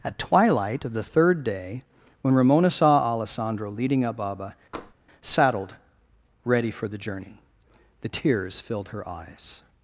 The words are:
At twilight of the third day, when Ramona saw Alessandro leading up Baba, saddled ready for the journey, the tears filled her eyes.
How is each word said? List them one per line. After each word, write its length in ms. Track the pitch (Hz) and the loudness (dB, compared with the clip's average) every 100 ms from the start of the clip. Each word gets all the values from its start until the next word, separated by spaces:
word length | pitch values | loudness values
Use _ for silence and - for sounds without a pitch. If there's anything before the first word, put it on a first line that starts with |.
At 140 | - - | -10 -8
twilight 640 | - 180 226 127 101 127 | 2 4 4 2 -2 -6
of 100 | 127 | -6
the 100 | 113 | -6
third 400 | 104 160 170 175 | 0 2 4 2
day, 400 | 120 95 92 120 _ _ _ _ | -2 -6 -8 -12 _ _ _ _
when 100 | 135 | 2
Ramona 380 | 131 127 147 180 | 4 6 6 4
saw 420 | - 156 143 120 | 4 4 4 2
Alessandro 560 | 117 107 - 110 107 104 | -2 -6 -4 -4 -4 -8
leading 340 | 104 127 135 | -4 0 0
up 140 | 120 113 | 0 -4
Baba, 400 | 101 98 98 - _ - - _ _ _ | -6 -6 -12 -14 _ -16 -16 _ _ _
saddled 540 | - - 135 110 95 - _ _ _ _ _ _ 120 | -4 2 2 2 -8 -14 _ _ _ _ _ _ 0
ready 260 | 123 117 | 2 0
for 160 | - 107 | -4 -8
the 100 | 101 | -8
journey, 380 | 104 95 92 - _ _ _ _ _ _ | -8 -10 -12 -20 _ _ _ _ _ _
the 80 | - | -8
tears 500 | - 165 110 92 - | -2 0 0 -2 -10
filled 280 | - 107 95 | -8 -8 -8
her 160 | 104 87 | -12 -10
eyes. 560 | 85 85 90 - - _ _ | -12 -14 -18 -18 -18 _ _